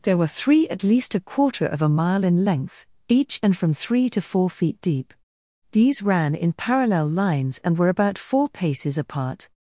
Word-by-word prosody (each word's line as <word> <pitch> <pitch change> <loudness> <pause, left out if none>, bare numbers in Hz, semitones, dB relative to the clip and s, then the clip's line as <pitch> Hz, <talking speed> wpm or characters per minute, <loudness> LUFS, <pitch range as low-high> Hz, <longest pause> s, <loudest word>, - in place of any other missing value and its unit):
There 190 -4 +2
were 170 -1 +2
three 300 - +3
at 190 - -7
least 235 +6 +3
a 205 - 0
quarter 270 +7 -1
of 150 - -5
a 155 -1 +2
mile 175 +6 +1
in 180 0 +3
length 170 -6 -3 0.2
each 265 +3 +2
and 195 -4 +3
from 175 -4 0
three 245 - 0
to 210 - -2
four 185 0 -1
feet 175 +3 -3
deep. 145 -8 -3 0.6
These 235 +3 +4
ran 180 -7 +1
in 170 +1 -1
parallel 225 -9 +1
lines 150 -6 -1
and 175 -2 -1
were 175 +1 +3
about 200 +1 0
four 275 +2 0
paces 150 - -3
apart. 135 -3 -6
185 Hz, 190 wpm, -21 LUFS, 160-220 Hz, 0.6 s, These